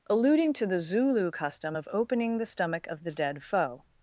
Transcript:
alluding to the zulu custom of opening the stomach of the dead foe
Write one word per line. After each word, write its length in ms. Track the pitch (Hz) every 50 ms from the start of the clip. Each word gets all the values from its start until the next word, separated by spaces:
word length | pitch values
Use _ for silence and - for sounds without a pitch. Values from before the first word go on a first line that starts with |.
| _
alluding 460 | - 208 226 233 277 302 311 330 311 277
to 120 | - 233
the 140 | 190 185 180
zulu 520 | 165 160 185 226 262 277 262 220 185 170
custom 460 | - - 156 143 - - - 156 156
of 120 | 156 151 -
opening 460 | - 208 233 - 254 233 233 226 226
the 80 | 226 226
stomach 420 | - - - 180 165 165 170 -
of 160 | - 165 151 165
the 80 | 170
dead 320 | 151 156 151 143 143 143 -
foe 400 | - - 190 160 131 120 131 _ _ _ _